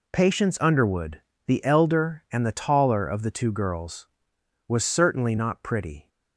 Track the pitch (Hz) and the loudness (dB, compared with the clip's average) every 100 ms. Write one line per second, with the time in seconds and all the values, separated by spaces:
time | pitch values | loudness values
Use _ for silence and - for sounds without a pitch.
0 | _ - 185 - 202 - 160 147 110 92 | _ 2 2 4 0 2 2 4 2 0
1 | 80 85 _ _ - 131 135 151 165 160 | -6 -10 _ _ -2 0 2 4 4 2
2 | 160 156 _ 120 117 - - 143 139 107 | -2 -8 _ -2 -2 -4 0 2 4 2
3 | 80 104 110 - 117 104 98 85 85 - | -2 -4 -6 -4 -4 -2 -4 -4 -10 -14
4 | _ _ _ _ _ _ - 117 - - | _ _ _ _ _ _ -4 -2 0 2
5 | 175 127 120 110 113 - - 113 85 73 | 2 2 -2 -2 -4 -6 -6 -6 -6 -14
6 | _ _ _ | _ _ _